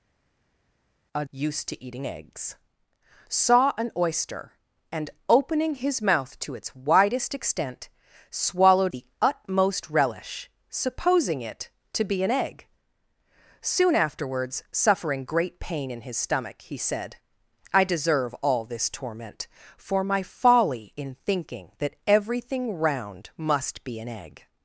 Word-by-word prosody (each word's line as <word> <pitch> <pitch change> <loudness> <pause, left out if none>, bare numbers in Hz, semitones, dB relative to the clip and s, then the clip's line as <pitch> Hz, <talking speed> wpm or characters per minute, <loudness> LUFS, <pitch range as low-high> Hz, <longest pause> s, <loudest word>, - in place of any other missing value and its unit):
A 150 0 -1
Used 145 +2 -3
to - - -9
eating 125 +2 -8
eggs, - - -8 0.7
saw 250 +3 +5
an 230 +1 -2
Oyster, 165 -3 -1 0.4
and 155 -2 -4 0.2
opening 305 +5 +4
his 270 -1 -2
mouth 160 -10 +2
to - - -5
its - - -9
widest 195 - +4
extent, - - -3 0.4
swallowed 190 0 +5
the 125 -4 -10 0.2
utmost 190 -7 +1
relish, - - -1 0.2
supposing 350 +6 +1
it - - -8 0.2
to 220 - +2
be 195 -2 -2
an 190 - +2
egg. 270 - -2 0.9
Soon 365 -2 +3
afterwards 130 -4 -1
suffering 155 - +2
great 170 +4 -1
pain 145 -7 -5
in 120 -1 -8
his 120 -1 -7
stomach, - - -2
he - - -9
said: - - -3 0.6
"I 190 0 +7
deserve 150 -8 +1
all 130 -5 +1
this 120 +1 -1
torment, 115 -4 -9 0.3
for 195 0 -1
my 195 0 +1
folly 190 - +3
in 135 -3 -8
thinking 190 -5 -4
that 145 -1 -4
everything 240 +4 +2
round 130 - -2
must 150 -3 -1
be 120 -4 -7
an 115 - -9
egg." 100 -10 -12
170 Hz, 130 wpm, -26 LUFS, 130-215 Hz, 0.9 s, I